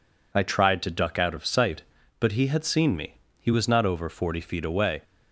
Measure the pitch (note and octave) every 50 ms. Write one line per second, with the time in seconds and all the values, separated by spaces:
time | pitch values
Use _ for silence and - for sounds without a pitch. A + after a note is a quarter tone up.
0 | _ _ _ _ _ _ _ G2+ F#2+ - - - G2 F#2+ F#2+ F#2 - F#2 E2+ -
1 | F2+ E2+ - - F2+ F2 E2 D#2 - - - B2+ B2 G2 E2 - - _ _ _
2 | _ _ _ _ - A2 G2+ A#2+ C3+ C3+ D3 D#3+ D3+ - - D#3+ E3 D3+ G2 D#2
3 | D2 - - - _ _ _ _ _ A#2+ A#2 A#2 G#2 A#2+ A#2 A#2 A2 F#2+ F2+ D#2+
4 | E2 D#2+ - - F#2 E2+ D#2+ E2 D#2+ - F2+ E2+ D#2+ D#2+ E2 F#2+ G#2 F#2+ D#2 D2+
5 | _ _ _ _ _ _